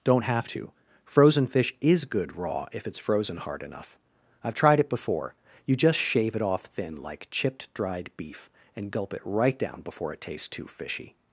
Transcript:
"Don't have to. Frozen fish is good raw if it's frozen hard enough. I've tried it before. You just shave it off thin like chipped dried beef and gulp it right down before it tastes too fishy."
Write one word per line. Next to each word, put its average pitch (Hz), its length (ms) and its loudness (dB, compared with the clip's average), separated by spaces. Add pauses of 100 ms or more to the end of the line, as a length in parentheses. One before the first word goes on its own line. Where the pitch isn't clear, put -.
"Don't 127 200 4
have 117 260 -2
to. - 240 -10 (320)
Frozen 147 440 6
fish - 340 0
is 156 240 4
good 95 320 -4
raw 78 340 -4
if - 160 -10
it's 101 120 -8
frozen 104 380 -2
hard 78 260 -8
enough. - 360 -16 (460)
I've 113 100 -4
tried 151 240 6
it 143 100 0
before. 82 460 -4 (300)
You 131 100 4
just 160 240 4
shave 110 380 0
it 104 40 -4
off 95 260 -2
thin 80 360 -10
like 76 280 -12
chipped - 420 -4
dried 92 420 -4
beef - 340 -14 (280)
and 101 160 -8
gulp 101 200 -6
it - 120 -8
right 120 320 2
down 76 240 -6
before 78 320 -8
it - 80 -14
tastes 78 260 -6
too - 220 -12
fishy." - 480 -12 (160)